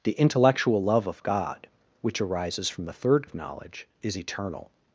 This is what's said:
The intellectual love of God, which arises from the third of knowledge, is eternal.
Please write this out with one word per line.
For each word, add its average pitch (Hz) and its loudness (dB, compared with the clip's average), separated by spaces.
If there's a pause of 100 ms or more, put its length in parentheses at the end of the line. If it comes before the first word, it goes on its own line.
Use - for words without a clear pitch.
The 107 2
intellectual 127 4
love 104 2
of 87 -8
God, 95 -4 (340)
which 113 -2
arises 90 -4
from 90 -8
the 82 -8
third 139 2
of - -18
knowledge, 71 -12 (140)
is 101 -4
eternal. 95 -8 (240)